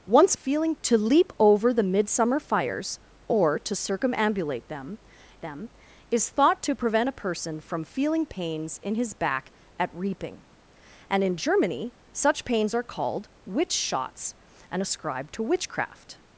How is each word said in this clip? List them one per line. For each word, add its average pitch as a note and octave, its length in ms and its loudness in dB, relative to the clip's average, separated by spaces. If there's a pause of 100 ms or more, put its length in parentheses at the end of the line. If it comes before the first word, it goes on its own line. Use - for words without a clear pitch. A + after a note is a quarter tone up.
Once C#4+ 320 6
feeling, D#4 500 0
to A#3 140 4
leap A#3 420 4
over G#3 340 6
the A3+ 100 2
midsummer G#3+ 560 2
fires C#3+ 600 -4 (280)
or E3+ 320 2
to - 160 -6
circumambulate G3 920 -2
them D3 320 -10 (420)
them D#3+ 300 -10 (400)
is A#3 200 0
thought D4+ 320 4
to C#4+ 120 -2
prevent A3+ 340 0
a C4+ 40 -4
person D#3+ 480 -6
from D#3+ 240 -6
feeling D4+ 400 -2
pains D#3+ 580 -6
in G3+ 120 -4
his A3 180 -4
back C3+ 400 -4 (260)
at F3+ 140 -2
reaping; E3+ 480 -8 (720)
and G3 120 2
in F3+ 140 0
Germany A3+ 580 0 (180)
such - 320 0
pains A3 300 0
are C3+ 80 -2
called D3 460 -6 (160)
"witch B3+ 280 -4
shots" - 640 -6 (360)
and F3+ 120 -4
ascribed C#3+ 520 -6
to A3+ 80 -6
witchcraft. - 760 -6 (180)